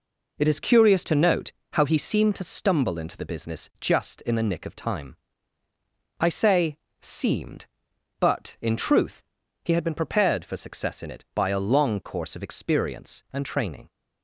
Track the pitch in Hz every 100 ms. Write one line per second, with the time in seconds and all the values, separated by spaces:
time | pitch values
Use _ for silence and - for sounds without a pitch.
0 | _ _ _ - 151 147 - 233 220 190
1 | - 147 170 85 - _ _ - 139 156
2 | - 214 214 202 175 - 202 165 110 82
3 | 80 - 82 82 - 80 - _ - 151
4 | - - - 113 113 85 - - - 87
5 | 67 - _ _ _ _ _ _ _ _
6 | _ _ 170 - 220 185 165 147 _ _
7 | - - 247 110 62 53 - _ _ _
8 | _ _ 170 - - - 117 113 - 294
9 | - - _ _ _ _ - 165 160 151
10 | 160 208 190 101 - 95 - - 90 -
11 | 78 62 - - 95 98 98 139 139 104
12 | - 92 80 87 95 - - 151 82 58
13 | - - _ 139 139 143 101 69 58 _
14 | _ _